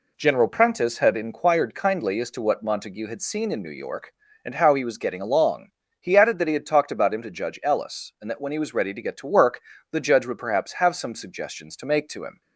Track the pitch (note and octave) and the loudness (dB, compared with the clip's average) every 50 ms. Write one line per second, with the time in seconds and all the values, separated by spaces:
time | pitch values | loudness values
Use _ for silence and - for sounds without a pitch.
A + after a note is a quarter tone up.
0 | _ _ _ _ - D3+ C#3 B2+ A#2 G#2 - - A3+ A#3 A#3 - A#2+ A#2+ - - | _ _ _ _ 0 2 4 4 2 2 4 2 2 2 4 0 -2 -2 0 4
1 | C3 A2+ G2+ A2 G#2+ A2+ G#2+ - - F3 E3+ E3+ C#3 A2+ - - - G3 G3 F3 | 4 4 4 4 -2 -6 -8 0 2 2 4 4 0 -2 -4 -2 -2 0 0 0
2 | A#2+ G2 G2 A2 A#2+ - - C3 A2+ G#2+ A2 - A2 G#2+ G#2+ G2+ G2+ G#2+ F#2 G#2 | 0 -2 -2 -2 -4 -6 -6 -2 0 0 0 0 0 -2 -2 -2 -4 -10 -10 -10
3 | A2 G2+ A2+ G2+ - - - G#3 A3+ G#3+ E3 A2 F2+ D#2 D2 C2+ C2+ C2 - - | -8 -8 -8 -10 -10 -8 -6 -6 -4 -4 -4 -6 -6 -10 -10 -10 -8 -8 -8 -10
4 | - - _ _ _ _ _ _ _ - B2+ C#3+ E3 D#3 C#3+ C#3 B2+ A#2+ G#2+ G#2 | -10 -16 _ _ _ _ _ _ _ -12 -2 4 4 4 4 4 0 -4 -6 -4
5 | A#2 - F#2 F#2 G2 A2 C3 D#3+ D#3 A#2 D#2+ A1+ - _ _ _ _ _ _ _ | -4 -4 -4 -4 -4 0 2 4 4 2 0 -4 -12 _ _ _ _ _ _ _
6 | _ F3 F#3 G3 G#3+ A#3 A3 E3+ F3 D#3 D#3 C#3+ C#3+ - D#3 D3 C#3 - A#2+ G#2 | _ 4 6 6 6 6 4 -2 0 0 0 -2 -2 2 2 2 2 2 0 0
7 | G#2+ G2 G#2 A2 A#2 A2 F2+ F#2 F#2 E2+ E2+ - - C#3+ C#3+ G2+ - - - - | 2 0 0 -2 -8 -12 -10 -8 -8 -8 -8 -4 -2 0 0 0 -2 -8 -12 -14
8 | - - _ _ G#2+ G#2+ A2 - C#3 C#3 D3 D#3 D#3 B2 A2+ A2+ G2 G2 G2+ A#2 | -14 -16 _ _ -10 -10 -8 -8 -6 -6 -4 -4 -6 -2 -2 -2 -2 -2 -4 -6
9 | G2+ G2+ - - - C#3 F#3+ G3 C#3 B2 - - _ - - - _ _ - D#3+ | -8 -8 -8 -8 -8 2 6 6 6 6 2 -4 _ -20 -20 -20 _ _ -6 -4
10 | C3 C#3+ C#3+ C3 A#2+ B2 A#2+ - B2 A#2 G#2+ F#2+ F#2 - - - F#3 F3+ E3 - | 2 4 4 4 4 0 -8 -6 -4 -2 -2 -2 -2 -2 -4 0 0 0 0 0
11 | - B2 A2 - - F#2 - - D#2 C#2+ - - D#2 D#2 - - - C3 D3+ D3+ | -8 -8 -10 -10 -14 -14 -10 -10 -10 -10 -10 -14 -14 -16 -16 -12 -4 -2 -2 -2
12 | D3 - - G#2 D2+ - - _ _ _ _ | -2 -6 -12 -12 -12 -12 -14 _ _ _ _